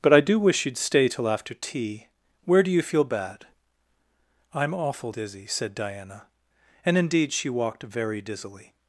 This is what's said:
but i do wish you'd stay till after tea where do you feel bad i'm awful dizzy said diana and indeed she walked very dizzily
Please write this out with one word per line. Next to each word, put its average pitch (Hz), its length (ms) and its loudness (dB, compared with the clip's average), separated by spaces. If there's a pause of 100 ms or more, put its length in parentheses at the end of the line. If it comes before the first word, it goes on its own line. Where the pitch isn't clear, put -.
but 147 120 8
i 147 60 10
do 196 200 4
wish 196 260 2
you'd 131 120 -6
stay 135 300 2
till 117 220 -2
after 107 260 -4
tea 110 540 -8 (380)
where 185 180 4
do 185 60 0
you 175 120 4
feel 151 220 2
bad 101 420 -6 (1080)
i'm 147 200 -2
awful 139 380 -4
dizzy 101 400 -10
said 104 260 -6
diana 98 540 -10 (580)
and 175 120 2
indeed 165 360 0
she - 160 -4
walked 120 340 -4
very 110 380 -6
dizzily 98 540 -14 (140)